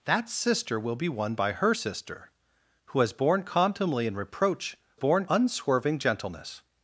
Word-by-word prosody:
That 215 Hz, +8 st, +2 dB
sister 235 Hz, -, 0 dB
will 115 Hz, +1 st, -3 dB
be 170 Hz, +8 st, -2 dB
won 110 Hz, -6 st, -3 dB
by 100 Hz, -2 st, +1 dB
her 95 Hz, -, +3 dB
sister, -, -, -5 dB, 0.6 s
who 135 Hz, -, 0 dB
has 115 Hz, -5 st, +3 dB
borne 170 Hz, +8 st, +2 dB
contumely 175 Hz, -, +1 dB
and 105 Hz, -3 st, -4 dB
reproach 180 Hz, -, -2 dB, 0.2 s
borne 170 Hz, +8 st, +2 dB
unswerving 150 Hz, -, +2 dB
gentleness. 100 Hz, -, -3 dB
145 Hz, 150 wpm, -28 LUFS, -, 0.6 s, her